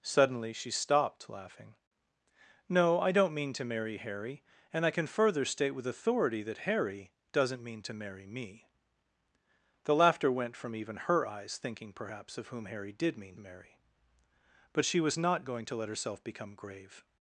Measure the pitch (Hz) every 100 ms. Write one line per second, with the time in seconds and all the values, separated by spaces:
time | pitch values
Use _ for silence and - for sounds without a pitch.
0 | - - 135 127 113 113 127 - - 147
1 | 120 _ - 101 95 - 107 107 _ _
2 | _ _ _ _ - _ _ 180 175 170
3 | 185 190 190 151 143 127 123 113 110 101
4 | 110 101 113 143 _ _ _ 165 165 165
5 | 156 - 220 160 127 - 139 135 123 -
6 | 220 240 147 110 104 107 180 214 113 98
7 | 98 _ _ 151 131 127 120 113 104 107
8 | 104 95 98 120 107 107 _ _ _ _
9 | _ _ _ _ _ _ _ _ - 151
10 | 170 160 139 127 120 117 123 110 110 104
11 | - 175 110 104 101 - 127 110 110 -
12 | 104 107 101 - 110 120 101 110 101 107
13 | 165 127 95 95 98 90 - _ _ _
14 | _ _ _ _ _ _ _ - 156 180
15 | 156 160 170 170 127 120 110 120 107 107
16 | 117 101 - - 104 101 101 98 95 -
17 | _ _